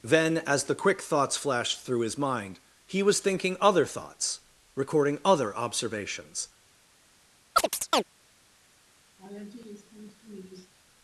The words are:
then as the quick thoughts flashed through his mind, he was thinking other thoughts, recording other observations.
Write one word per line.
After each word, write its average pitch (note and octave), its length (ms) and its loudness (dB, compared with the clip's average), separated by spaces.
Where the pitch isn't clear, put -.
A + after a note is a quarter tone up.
then D#3+ 360 4
as C#3 260 0
the C#3+ 100 -2
quick F#3+ 260 0
thoughts C#3+ 360 0
flashed B2 440 -2
through B2 200 -2
his A2 160 -4
mind, A#2+ 420 -4
he F#3+ 160 -2
was G3+ 180 4
thinking F#3 400 -2
other F3 260 6
thoughts, - 560 -6
recording C#3+ 500 0
other C#3 300 4
observations. A2+ 920 -6